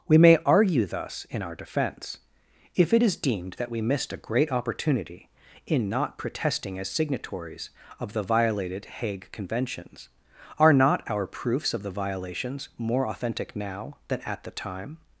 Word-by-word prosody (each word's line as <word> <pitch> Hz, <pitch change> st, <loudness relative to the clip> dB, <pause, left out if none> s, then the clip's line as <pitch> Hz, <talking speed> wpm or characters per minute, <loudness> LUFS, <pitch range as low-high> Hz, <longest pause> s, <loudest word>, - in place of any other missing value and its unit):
We 155 Hz, -, +8 dB
may 165 Hz, 0 st, +11 dB
argue 185 Hz, -, +5 dB
thus 90 Hz, -, -7 dB
in -, -, -4 dB
our -, -, -6 dB
defense: -, -, -4 dB, 0.6 s
If 180 Hz, +4 st, +4 dB
it 230 Hz, +1 st, +7 dB
is 210 Hz, -6 st, +4 dB
deemed 95 Hz, -, -2 dB
that 120 Hz, +3 st, -6 dB
we 115 Hz, -1 st, -3 dB
missed 130 Hz, +4 st, 0 dB
a -, -, -6 dB
great 135 Hz, +6 st, +1 dB
opportunity 120 Hz, -, -2 dB, 0.4 s
in 125 Hz, -10 st, +1 dB
not -, -, -2 dB
protesting 95 Hz, -1 st, -3 dB
as 95 Hz, 0 st, -4 dB
signatories 125 Hz, -, -4 dB, 0.3 s
of 100 Hz, -, -7 dB
the 110 Hz, -, -1 dB
violated 105 Hz, -3 st, 0 dB
Hague 100 Hz, -5 st, -6 dB
conventions, 115 Hz, -1 st, -6 dB, 0.5 s
are 155 Hz, 0 st, +9 dB
not 135 Hz, 0 st, +5 dB
our 105 Hz, -3 st, -1 dB
proofs 125 Hz, -, -1 dB
of -, -, -4 dB
the 100 Hz, -, -5 dB
violations 100 Hz, +7 st, -5 dB
more 120 Hz, +3 st, 0 dB
authentic 120 Hz, -2 st, -5 dB
now 100 Hz, -1 st, -7 dB
than -, -, -2 dB
at -, -, -6 dB
the -, -, -10 dB
time? 95 Hz, -, -8 dB
115 Hz, 160 wpm, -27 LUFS, 100-135 Hz, 0.6 s, may